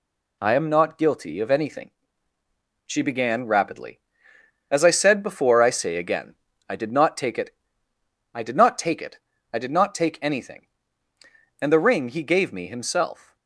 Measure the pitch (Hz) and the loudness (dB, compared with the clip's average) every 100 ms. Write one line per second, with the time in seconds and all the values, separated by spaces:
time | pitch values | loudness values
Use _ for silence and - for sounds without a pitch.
0 | _ _ _ _ 101 127 156 151 156 - | _ _ _ _ 0 0 2 2 0 0
1 | 156 131 85 82 110 139 143 - - _ | 0 0 -8 -6 0 0 0 -10 -18 _
2 | _ _ _ _ _ _ _ _ - 147 | _ _ _ _ _ _ _ _ -6 -4
3 | 139 123 123 113 113 104 95 - 60 - | -2 -2 -2 -2 2 2 2 -6 -16 -18
4 | _ _ _ _ _ _ _ 143 170 160 | _ _ _ _ _ _ _ 4 4 4
5 | 196 208 202 - 127 117 120 - 92 85 | 4 2 -2 0 4 6 4 2 -4 -6
6 | 90 92 53 _ _ _ _ 98 110 127 | -4 -6 -6 _ _ _ _ -8 -4 2
7 | 151 - 127 113 - _ _ _ _ _ | 0 0 -6 -6 -8 _ _ _ _ _
8 | _ _ _ 120 113 135 233 - 170 156 | _ _ _ -12 -6 2 2 2 -6 -6
9 | - - _ _ _ 117 127 165 196 - | -8 -16 _ _ _ -8 -2 0 0 0
10 | 165 156 147 135 - - _ _ _ _ | -4 -2 -6 -6 -8 -20 _ _ _ _
11 | _ _ _ _ _ _ 147 160 175 - | _ _ _ _ _ _ 2 4 4 0
12 | 120 147 147 180 170 98 87 120 113 180 | -2 -8 0 0 0 -6 -10 -10 -4 -4
13 | 160 - _ _ | -4 -8 _ _